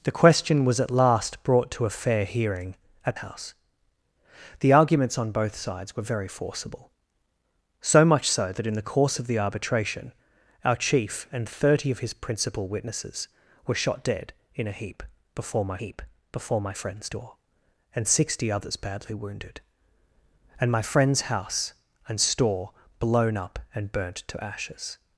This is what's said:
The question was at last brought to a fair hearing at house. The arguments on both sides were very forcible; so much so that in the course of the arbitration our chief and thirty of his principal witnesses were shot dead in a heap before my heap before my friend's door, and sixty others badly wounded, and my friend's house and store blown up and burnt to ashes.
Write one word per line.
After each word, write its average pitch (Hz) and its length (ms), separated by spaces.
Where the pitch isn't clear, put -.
The 139 80
question 156 540
was 127 140
at 127 100
last 123 540
brought 123 280
to - 140
a 104 60
fair 110 340
hearing 95 500
at 123 140
house. - 400
The 135 120
arguments 147 460
on 110 140
both 107 240
sides 95 400
were 113 160
very 101 160
forcible; - 640
so 156 240
much 156 240
so 92 220
that 110 160
in 107 80
the 107 120
course 139 300
of 120 80
the 120 140
arbitration 104 720
our 120 120
chief - 560
and 120 180
thirty 143 400
of 120 80
his - 160
principal 104 540
witnesses - 600
were - 160
shot - 220
dead - 300
in 113 140
a 101 100
heap - 240
before 107 320
my 92 140
heap 110 220
before 113 300
my 98 140
friend's 104 340
door, - 280
and 113 100
sixty - 460
others - 240
badly 104 380
wounded, 101 480
and 123 100
my 117 120
friend's 135 500
house - 400
and 107 140
store 98 520
blown 113 380
up 90 220
and 101 200
burnt 90 340
to - 160
ashes. - 540